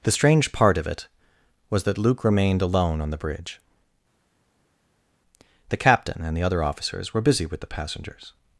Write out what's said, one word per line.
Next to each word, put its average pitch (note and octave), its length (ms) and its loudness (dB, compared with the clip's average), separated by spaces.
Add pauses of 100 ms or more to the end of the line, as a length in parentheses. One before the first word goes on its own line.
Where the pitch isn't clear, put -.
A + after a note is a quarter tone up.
The A2 80 0
strange D3 400 4
part G2 280 4
of D#2+ 80 -6
it D#2+ 200 -8 (600)
was G2+ 140 0
that G2+ 140 -2
Luke A#2 260 0
remained G2 400 2
alone F2 380 0
on D2+ 100 -4
the D#2 100 -8
bridge. D#2 400 -10 (2000)
The - 80 -4
captain - 460 2
and D#2+ 140 -4
the E2+ 80 -2
other F2+ 180 0
officers - 520 -6
were A2 80 -2
busy A#2+ 240 2
with - 160 -10
the - 40 -12
passengers. - 680 -12 (260)